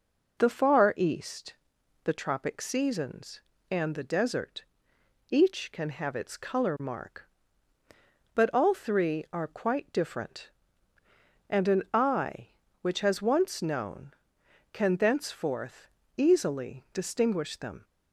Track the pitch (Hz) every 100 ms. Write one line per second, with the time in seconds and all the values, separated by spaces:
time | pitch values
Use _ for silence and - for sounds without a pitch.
0 | _ _ _ _ 240 - 269 277 202 -
1 | 175 135 - - - _ _ _ _ _
2 | - 160 - 160 - - - 254 277 202
3 | 131 - - - _ _ _ 185 156 151
4 | 131 170 233 147 - - _ _ _ _
5 | _ _ _ 262 370 - - - 151 135
6 | 147 127 - - - 254 226 147 135 120
7 | - - _ _ _ _ _ _ _ -
8 | _ _ _ - 220 240 349 381 - 208
9 | 170 156 - 175 160 - 233 269 - -
10 | - 123 107 - - _ _ _ _ _
11 | _ _ _ _ _ 202 190 196 - 226
12 | 269 240 135 - 120 _ _ _ 180 180
13 | 202 190 208 302 381 - 160 139 104 -
14 | 139 _ _ _ _ _ _ - 202 180
15 | 214 277 - - 160 120 127 - - _
16 | _ - 294 359 170 139 123 131 _ -
17 | - - 233 185 147 - 123 71 _ _
18 | _